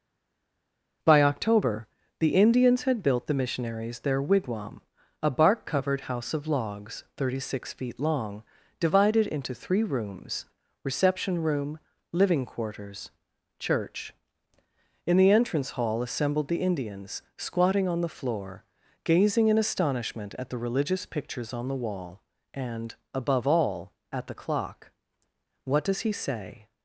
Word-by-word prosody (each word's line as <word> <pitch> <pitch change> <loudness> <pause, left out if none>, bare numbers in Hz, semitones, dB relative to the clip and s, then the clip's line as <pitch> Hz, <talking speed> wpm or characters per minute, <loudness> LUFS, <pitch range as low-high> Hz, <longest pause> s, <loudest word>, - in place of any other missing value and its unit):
By 150 -2 +8
October 145 - +2 0.3
the 160 -1 +2
Indians 245 +6 +6
had 260 -5 +1
built 130 -7 +1
the 140 -3 0
missionaries 120 -2 -4
their 135 -1 +1
wigwam, 130 - -1 0.4
a 150 - +3
bark 160 - +4
covered 140 -1 -1
house 125 +3 -4
of 155 0 -5
logs, 110 -7 -4
thirty 135 -1 -1
six 135 -1 -5
feet 125 -2 -8
long, 120 -9 -2 0.4
divided 200 +6 +5
into 135 -7 -4
three 185 - 0
rooms, 110 - -4 0.4
reception 185 +5 +1
room, 150 -1 -1 0.3
living 175 -6 +3
quarters, 105 -4 -8 0.5
church. - - -3 0.9
In 175 +1 +4
the 190 +1 +8
entrance 200 - +3
hall 115 -1 -1
assembled 145 +3 -1
the 170 - 0
Indians, 110 - -3
squatting 185 +2 +2
on 170 -1 -1
the 170 -1 -3
floor, 105 -5 -6 0.4
gazing 205 +6 +4
in 215 0 +5
astonishment 125 - -1
at 130 0 -8
the 125 - -3
religious 140 +10 -1
pictures 125 -6 -6
on 120 0 -5
the 135 -1 -3
wall, 95 -4 -7 0.3
and, 115 -4 -6 0.2
above 130 0 0
all, 100 - +2 0.2
at - - -5
the - - -8
clock. - - -5 0.7
"What 145 +3 +1
does 195 -1 0
he 225 - 0
say?" 110 - -6
140 Hz, 135 wpm, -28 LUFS, 120-180 Hz, 0.9 s, By